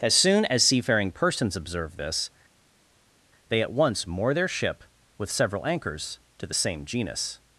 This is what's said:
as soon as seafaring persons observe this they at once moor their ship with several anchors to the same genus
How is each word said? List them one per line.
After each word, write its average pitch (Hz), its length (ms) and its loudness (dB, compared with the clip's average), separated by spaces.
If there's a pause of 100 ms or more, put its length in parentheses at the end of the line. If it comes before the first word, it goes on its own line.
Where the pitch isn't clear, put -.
as 113 140 4
soon 202 300 6
as 127 180 2
seafaring 110 480 4
persons 139 440 0
observe 82 400 -6
this 76 360 -4 (1160)
they 113 120 2
at 104 120 -2
once 127 340 2
moor 95 260 0
their 175 140 0
ship - 380 -4 (340)
with 104 100 -4
several 101 380 -2
anchors 104 540 -6 (180)
to - 80 -10
the - 80 -8
same 80 320 -2
genus - 540 -6 (200)